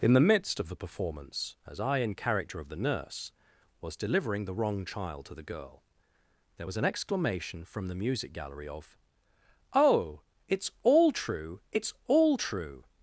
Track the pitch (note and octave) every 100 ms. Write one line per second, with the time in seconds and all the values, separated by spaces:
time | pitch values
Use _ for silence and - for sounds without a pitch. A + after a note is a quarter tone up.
0 | - B2+ E3+ G#3+ - - E2 F2+ F2+ -
1 | F2+ D2 C#2 - - - - - A#2 C#3
2 | A#2 G2 B2 G#2 - F2 C#2+ D2 C3 G2+
3 | - - - _ _ _ _ _ E2 -
4 | G#2 F3 C3+ G2+ G2 F#2+ A2 G2+ F#2 G#2
5 | F#2 D2 C#2 D2 D2+ E2+ C2+ - _ _
6 | _ _ _ _ _ - E2 G#2+ D3+ -
7 | - F#2+ C#3+ F2+ - E2+ E2 - F#2 F2+
8 | A2+ B2+ C#2 D#2+ C#2+ C#2+ D2 D2+ - _
9 | _ _ _ _ _ _ _ C4 D4 D#3
10 | E2 D2+ _ _ _ F#3+ - _ A3+ D4+
11 | E4 - - E2+ D#2+ F#2 _ G#3+ - -
12 | - D4+ D#4+ C#4 - F#2+ D#2 C2 _ _